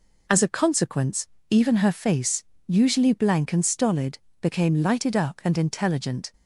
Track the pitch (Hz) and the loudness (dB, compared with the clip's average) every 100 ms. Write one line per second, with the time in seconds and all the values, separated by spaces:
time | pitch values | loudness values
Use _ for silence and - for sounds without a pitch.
0 | _ _ _ 202 208 - 330 302 - 143 | _ _ _ 2 2 0 0 0 -2 -2
1 | 135 - - - _ 220 233 220 202 175 | -4 -4 -12 -20 _ 2 2 2 2 0
2 | 233 147 123 - _ - - 180 254 262 | -2 -2 -2 -6 _ -20 -2 2 2 2
3 | 254 233 208 170 151 170 175 - 240 160 | 2 2 0 0 0 0 -2 -2 0 0
4 | 135 - - _ 170 - 170 156 170 240 | -4 -8 -20 _ -4 0 0 2 2 0
5 | 262 214 147 - 175 165 160 - 196 147 | 0 -2 -2 -4 -2 0 -2 -2 -2 -2
6 | 135 127 - _ | -4 -8 -10 _